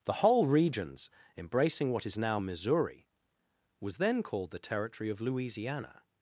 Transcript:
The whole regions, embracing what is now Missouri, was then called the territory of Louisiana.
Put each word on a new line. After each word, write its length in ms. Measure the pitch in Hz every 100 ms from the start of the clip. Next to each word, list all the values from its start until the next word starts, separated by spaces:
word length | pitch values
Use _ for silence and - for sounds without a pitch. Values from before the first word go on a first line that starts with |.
The 80 | -
whole 340 | - 208 247 147
regions, 640 | 147 165 113 80 69 - - - -
embracing 540 | 85 123 156 - 139
what 160 | 117 107
is 100 | 104
now 220 | 113 107
Missouri, 720 | 95 85 101 165 98 65 _ _ _ _ _ _ _ _
was 180 | 101 95
then 240 | 196 247
called 300 | - 104 90
the 80 | 85
territory 500 | - 107 110 - 107
of 120 | 101
Louisiana. 800 | 117 131 127 107 113 143 - - _ _